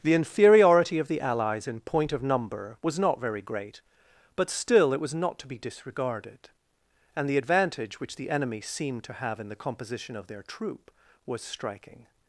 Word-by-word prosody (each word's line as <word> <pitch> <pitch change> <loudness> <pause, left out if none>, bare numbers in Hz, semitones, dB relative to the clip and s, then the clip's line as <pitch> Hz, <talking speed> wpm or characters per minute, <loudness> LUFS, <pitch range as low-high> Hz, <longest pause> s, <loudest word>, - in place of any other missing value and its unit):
The 160 +1 +4
inferiority 175 -1 +8
of 155 -3 -1
the 160 - -3
Allies 115 -2 -2
in 115 -4 -7
point 155 +3 -1
of 145 -2 -4
number 115 -5 -3
was 165 0 -2
not 190 -1 +1
very 105 -2 -4
great, 105 0 -9 0.5
but 185 0 -1
still 225 - +4
it 135 - -1
was 150 -1 -5
not 170 +2 -3
to - - -13
be 130 -3 -12
disregarded; 125 -2 -8 0.7
and 145 -2 -2
the 140 - +1
advantage 165 - +1
which - - -9
the - - -9
enemy 130 -8 -2
seemed 130 -3 -6
to - - -13
have 110 0 -6
in 105 -1 -11
the 105 - -11
composition 125 -2 -9
of 100 -3 -12
their 105 -2 -13
troop - - -10 0.4
was - - -7
striking. - - -10
135 Hz, 185 wpm, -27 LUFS, 110-160 Hz, 0.7 s, inferiority